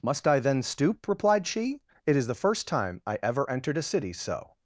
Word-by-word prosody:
"Must 145 +2 -1
I 145 -2 +6
then 135 -1 +2
stoop?" 150 - 0
replied 205 0 +3
she; 250 +9 -2 0.3
"it 150 - +5
is 135 -4 +2
the 125 - -1
first 210 +3 +1
time 90 -2 -2
I 105 +1 -3
ever 135 +4 0
entered 130 +4 -2
a 165 - 0
city 95 -9 -2
so." 85 - -7
140 Hz, 220 wpm, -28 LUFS, 125-200 Hz, 0.3 s, I